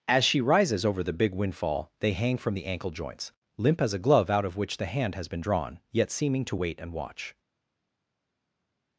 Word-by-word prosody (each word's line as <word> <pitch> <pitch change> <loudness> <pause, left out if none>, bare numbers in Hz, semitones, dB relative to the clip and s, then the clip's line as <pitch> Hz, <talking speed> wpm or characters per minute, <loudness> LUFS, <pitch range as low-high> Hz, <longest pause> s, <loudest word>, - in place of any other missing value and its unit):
As 130 0 +6
she 145 +4 +5
rises 160 - +4
over 100 -4 +1
the 90 - -3
big 95 +3 +1
windfall, 95 -2 -3
they 105 -1 +1
hang 120 +5 0
from 115 -3 -3
the 95 - -6
ankle 95 0 -4
joints, - - -8 0.2
limp 150 +9 +3
as 105 - +2
a 100 - -2
glove 140 +3 +5
out 100 -1 +2
of 95 -2 -5
which 100 -1 -3
the - - -3
hand - - -2
has - - -7
been 85 - -7
drawn, - - -2
yet - - +2
seeming 135 -3 0
to 105 - -4
wait 90 -4 -3
and 85 +1 -11
watch. 80 - -8
105 Hz, 205 wpm, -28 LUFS, 90-125 Hz, 0.2 s, As